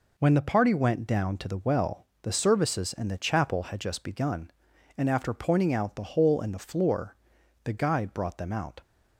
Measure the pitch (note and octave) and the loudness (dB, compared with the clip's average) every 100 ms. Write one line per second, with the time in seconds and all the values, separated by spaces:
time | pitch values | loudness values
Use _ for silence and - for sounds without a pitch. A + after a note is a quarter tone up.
0 | _ _ C#3+ D3 - G#3 B3 F3 B2+ G#2+ | _ _ 4 4 4 4 4 4 2 0
1 | A2 G#2+ F#2+ G2 G2 G2 B2+ C#3+ F2+ - | 0 0 0 -4 -6 -4 0 0 0 -4
2 | _ _ - - G3 A3 D#3+ - F2+ - | _ _ -6 0 2 2 2 -2 -6 -4
3 | G#2+ F#2+ - D#3 D#3 F2+ F2 G2 G2 E2+ | -6 -4 0 0 2 -2 -4 -6 -6 -6
4 | - G#2+ C#3+ G2+ E2+ _ _ _ _ - | -10 -4 -4 -4 -10 _ _ _ _ -4
5 | C3+ C3 - A#2 - F3+ F3+ A#2+ G#2 - | 0 0 -2 -4 0 2 2 0 -2 -6
6 | G2+ - D#3+ D3+ A2 G2 - E3 F3+ G2+ | -4 4 4 4 -2 -6 -6 -2 0 0
7 | - _ _ _ _ _ A2+ G#2+ D3 D#3 | -4 _ _ _ _ _ -8 -2 0 0
8 | G2+ - F2+ - F2 G#2+ D#2+ - _ _ | -2 -4 -4 -4 -6 -6 -6 -12 _ _
9 | _ | _